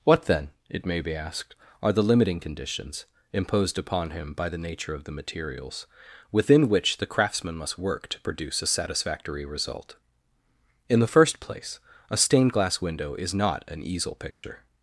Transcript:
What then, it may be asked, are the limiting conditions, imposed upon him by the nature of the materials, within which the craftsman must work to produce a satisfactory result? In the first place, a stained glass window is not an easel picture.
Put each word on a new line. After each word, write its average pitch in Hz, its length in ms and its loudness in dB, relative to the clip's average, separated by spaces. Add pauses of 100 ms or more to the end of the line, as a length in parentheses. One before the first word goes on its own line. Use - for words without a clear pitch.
What 160 200 6
then, 73 260 0 (200)
it 87 160 -8
may 85 160 -2
be 80 120 -6
asked, 78 420 -10 (280)
are 107 100 2
the 107 100 4
limiting 104 360 4
conditions, - 680 -10 (280)
imposed 95 460 0
upon 85 320 -4
him 78 220 -8
by 87 160 -4
the 85 100 -6
nature 82 360 -8
of 73 100 -10
the 76 80 -10
materials, 73 760 -10 (440)
within 139 380 6
which 98 300 2
the 95 80 -2
craftsman 92 500 -2
must 78 220 -8
work 92 300 -4
to - 120 -10
produce - 420 -6
a - 40 -4
satisfactory 76 760 -4
result? - 520 -8 (920)
In 117 120 6
the 113 80 4
first - 320 6
place, - 400 -12 (300)
a 110 60 -2
stained 131 360 6
glass 95 280 0
window 78 340 -4
is 90 200 -6
not 98 340 0
an 80 140 -10
easel - 320 -4
picture. - 460 -14 (220)